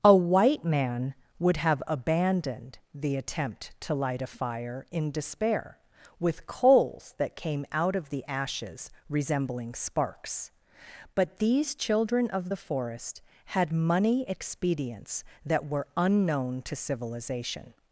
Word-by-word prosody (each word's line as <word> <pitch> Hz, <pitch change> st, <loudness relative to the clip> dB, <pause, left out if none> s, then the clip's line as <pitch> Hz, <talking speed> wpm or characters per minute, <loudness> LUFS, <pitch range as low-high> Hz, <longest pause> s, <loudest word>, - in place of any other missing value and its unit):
A 205 Hz, -1 st, +13 dB
white 190 Hz, -, +5 dB
man 135 Hz, -4 st, 0 dB, 0.2 s
would 180 Hz, 0 st, +3 dB
have 155 Hz, -2 st, +2 dB
abandoned 155 Hz, -4 st, 0 dB
the 145 Hz, -1 st, -2 dB
attempt 135 Hz, -, -5 dB
to -, -, -2 dB
light 130 Hz, -2 st, -1 dB
a -, -, -5 dB
fire 120 Hz, +2 st, -6 dB
in 155 Hz, -3 st, -2 dB
despair, 185 Hz, +9 st, -1 dB, 0.4 s
with 170 Hz, 0 st, -1 dB
coals 260 Hz, +1 st, +5 dB
that -, -, -1 dB
came 145 Hz, -4 st, -4 dB
out 170 Hz, +5 st, +1 dB
of 170 Hz, -7 st, -3 dB
the 140 Hz, -3 st, -5 dB
ashes 135 Hz, -1 st, -4 dB, 0.2 s
resembling 135 Hz, -5 st, -1 dB
sparks; -, -, -1 dB, 0.6 s
but 190 Hz, 0 st, +1 dB
these 275 Hz, +7 st, +2 dB
children 225 Hz, -1 st, +2 dB
of 190 Hz, -2 st, -3 dB
the 195 Hz, +2 st, -2 dB
forest 125 Hz, -, -5 dB, 0.2 s
had 180 Hz, -4 st, +1 dB
money 180 Hz, +10 st, +3 dB
expedients 155 Hz, -, -3 dB, 0.2 s
that 155 Hz, -2 st, +1 dB
were 145 Hz, -1 st, -3 dB
unknown 155 Hz, -10 st, +2 dB
to 125 Hz, +4 st, -6 dB
civilization. 120 Hz, -2 st, -4 dB
155 Hz, 125 wpm, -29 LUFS, 135-185 Hz, 0.6 s, A